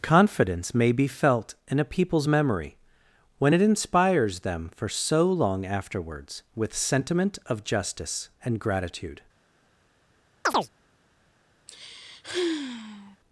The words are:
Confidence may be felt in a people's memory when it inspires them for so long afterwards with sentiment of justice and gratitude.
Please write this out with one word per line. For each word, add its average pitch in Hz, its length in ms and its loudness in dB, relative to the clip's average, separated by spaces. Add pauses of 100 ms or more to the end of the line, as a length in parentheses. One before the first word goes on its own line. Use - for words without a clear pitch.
Confidence 113 720 2
may 117 180 4
be 135 160 2
felt 127 460 0 (140)
in 135 120 0
a 151 60 2
people's 165 420 0
memory 135 520 0 (600)
when 143 160 4
it 175 120 6
inspires 180 800 2
them 85 340 -4
for 107 140 -6
so - 360 0
long 107 400 0
afterwards 85 760 -8 (120)
with 110 220 -4
sentiment 170 680 0
of 110 160 -4
justice - 680 -6 (160)
and 113 140 -2
gratitude. 90 640 -4 (4000)